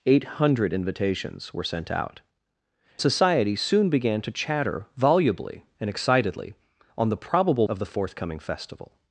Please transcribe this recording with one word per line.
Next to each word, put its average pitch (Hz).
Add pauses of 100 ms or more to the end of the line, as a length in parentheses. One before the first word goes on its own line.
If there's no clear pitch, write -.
Eight 135
hundred 120
invitations 95
were 85
sent 85
out; - (800)
society 135
soon 202
began 120
to 113
chatter 127 (120)
volubly 135 (160)
and 107
excitedly 107 (460)
on 113
the 107
probable 156
of 104
the 98
forthcoming 90
festival. - (180)